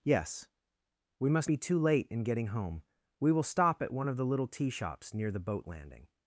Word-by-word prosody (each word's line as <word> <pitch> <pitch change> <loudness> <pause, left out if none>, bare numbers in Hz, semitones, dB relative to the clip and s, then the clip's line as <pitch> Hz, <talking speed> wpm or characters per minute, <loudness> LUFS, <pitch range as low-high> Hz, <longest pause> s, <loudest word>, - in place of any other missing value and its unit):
"Yes, - - +1 0.7
we 135 - +2
must 160 -1 +3
be 155 - +3
too 175 +6 +1
late 155 -5 +4
in 115 +1 -4
getting 115 -1 -1
home; 90 -7 -5 0.4
we 155 +3 +5
will 160 -1 +3
stop 170 +5 +3
at - - -4
one 135 +2 -2
of 130 - -2
the 130 0 0
little 135 0 +1
tea 135 +2 -2
shops 130 - -7
near 110 0 -2
the 100 -1 -5
boat 100 +2 -5
landing." 75 -7 -15
130 Hz, 220 wpm, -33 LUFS, 105-145 Hz, 0.7 s, we